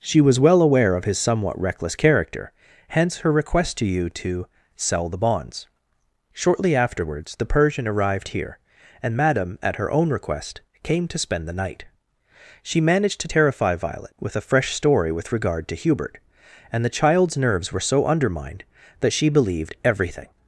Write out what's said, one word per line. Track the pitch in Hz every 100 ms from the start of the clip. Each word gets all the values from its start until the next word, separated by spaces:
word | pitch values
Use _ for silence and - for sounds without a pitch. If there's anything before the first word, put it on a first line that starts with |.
She | - 156
was | 143 123
well | 151 180
aware | 160 131 107
of | 90
his | 101 98
somewhat | - 113 95 -
reckless | 90 - 82
character. | - 156 131 78 - - _ _ _ _
Hence | 160 175 -
her | 165
request | 151 - 170 175 -
to |
you | 104 90 87
to | - 92 90 90 _ _
sell | - - 87 85
the | 90
bonds. | 113 98 62 - - _ _ _ _ _ _
Shortly | - 180 175 190
afterwards | 135 123 - 80 73 -
the | -
Persian | 113 147 151 147 113
arrived | 104 98 98 -
here, | 98 69 - _ _ - -
and | 123
Madame, | 117 156 123 90 101
at | 101
her | 92 101
own | 147 170
request, | 123 - 76 - - _ _
came | - 165 175
to | 165
spend | - 87 80
the |
night. | 87 95 - - _ _ _ _ _ - -
She | - 165
managed | 160 185 202 -
to |
terrify | - 160 151 - 101
Violet | 85 85 - - _
with | - 107
a |
fresh | - 131 -
story | - 147 127 82
with | 82 -
regard | 117 104 82 78
to |
Hubert, | - 165 120 71 - _ _ _ - -
and | 117
the | 120
child's | - 151 175 180 143
nerves | 127 92 87
were | 95
so | - 139 127
undermined | 165 123 82 69 80 - _ - _
that | 120
she | - 156
believed | 147 107 85 80 -
everything. | 127 104 90 - - _